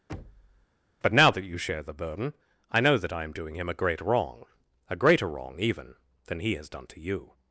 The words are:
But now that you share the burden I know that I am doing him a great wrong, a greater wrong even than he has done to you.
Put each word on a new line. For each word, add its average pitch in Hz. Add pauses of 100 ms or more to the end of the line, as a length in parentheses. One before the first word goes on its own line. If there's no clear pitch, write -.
(1000)
But 104
now 135
that 98
you 87
share 78
the 76
burden 87 (380)
I 113
know 139
that 87
I 82
am 78
doing 78
him 87
a 85
great 85
wrong, 82 (440)
a 92
greater 123
wrong 65
even 78 (300)
than 90
he 104
has 76
done 67
to -
you. 90 (200)